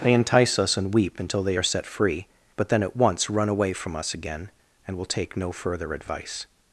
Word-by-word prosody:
They 120 -2 +5
entice 120 0 +6
us 95 -1 +3
and 95 0 -2
weep 110 -6 +2
until 95 +2 -2
they 95 -1 0
are 90 - 0
set - - +2
free, - - -1 0.3
but - - -2
then 110 -3 +3
at 95 - -4
once 120 -9 +3
run 105 0 +1
away 100 -2 +1
from 90 -3 -7
us 80 - -3
again, 80 +3 -9 0.4
and 95 -1 -7
will 90 - -6
take - - -3
no 90 -2 -4
further 90 -2 -5
advice. - - -7
95 Hz, 225 wpm, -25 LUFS, 90-105 Hz, 0.4 s, entice